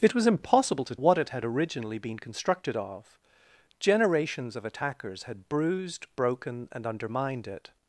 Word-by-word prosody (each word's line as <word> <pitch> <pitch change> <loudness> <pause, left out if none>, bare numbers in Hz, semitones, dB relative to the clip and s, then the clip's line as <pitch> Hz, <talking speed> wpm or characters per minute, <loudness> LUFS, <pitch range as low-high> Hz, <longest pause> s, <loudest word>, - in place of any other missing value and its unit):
It 220 +3 +7
was 235 -1 +4
impossible 235 - +5
to 120 0 -8
what 170 +8 +6
it 155 - 0
had 125 -3 -6
originally 115 -3 -2
been 110 0 -8
constructed 180 - -2
of. - - -8 0.6
Generations 160 - +3
of 115 -2 -9
attackers 110 -5 -6
had 100 -6 -13
bruised, 170 +4 -1
broken, 125 -1 -2
and 125 -2 -10
undermined 115 +2 -4
it. - - -12
130 Hz, 150 wpm, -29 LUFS, 115-175 Hz, 0.6 s, It